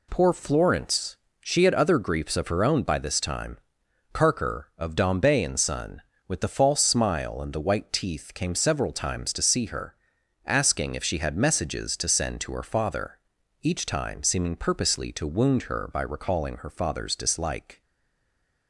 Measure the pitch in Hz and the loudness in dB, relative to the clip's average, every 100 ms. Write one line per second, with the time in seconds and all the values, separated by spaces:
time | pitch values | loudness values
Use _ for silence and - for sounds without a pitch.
0 | _ - 180 170 - 143 175 87 64 - | _ 4 4 4 2 4 4 2 0 -4
1 | - - _ _ - 170 185 113 156 156 | -4 -14 _ _ -2 4 4 6 4 4
2 | 95 80 76 87 80 87 117 156 82 73 | 2 -2 0 -2 0 2 2 2 2 0
3 | 69 - - 62 57 57 _ _ _ _ | 0 -2 -2 -6 -8 -14 _ _ _ _
4 | _ - 160 - 65 57 - - 82 80 | _ 2 2 2 -4 -4 -12 -8 -4 2
5 | 92 92 135 143 76 65 - 65 55 50 | 2 4 4 4 0 -2 -2 -2 -8 -14
6 | _ _ - 92 - - 139 147 - 120 | _ _ -8 -4 -4 4 4 4 2 4
7 | 107 80 60 58 71 76 76 104 - - | 2 2 -4 -6 -6 -2 0 0 0 -6
8 | 98 76 - - 90 85 151 151 95 - | -4 -6 -10 -6 -2 0 0 2 -2 -2
9 | 71 62 - - - 127 113 - - _ | -4 -4 -4 0 2 2 0 -6 -10 _
10 | _ _ _ _ - 131 - - 71 64 | _ _ _ _ -2 2 2 0 -2 -4
11 | - 82 80 76 143 - 71 60 55 - | -4 -2 -2 0 2 0 -2 -6 -6 -4
12 | - - 64 60 - 64 - 113 107 62 | 0 0 0 -4 -6 -8 -2 -2 0 -4
13 | - - _ _ _ _ 151 175 - 71 | -8 -14 _ _ _ _ -4 -2 -2 -4
14 | 57 50 - 95 87 82 - 180 92 - | -4 -2 0 0 0 -2 -2 0 0 0
15 | 62 - 76 87 135 127 - 60 50 73 | -4 -6 -4 2 4 2 0 -6 -4 -4
16 | 65 76 - 90 71 60 76 - 85 62 | -4 -4 -2 0 -2 -6 -12 -4 -2 -2
17 | 55 - 60 - 80 60 - - _ _ | -4 -2 -2 -2 -2 -4 -10 -20 _ _
18 | _ _ _ _ _ _ | _ _ _ _ _ _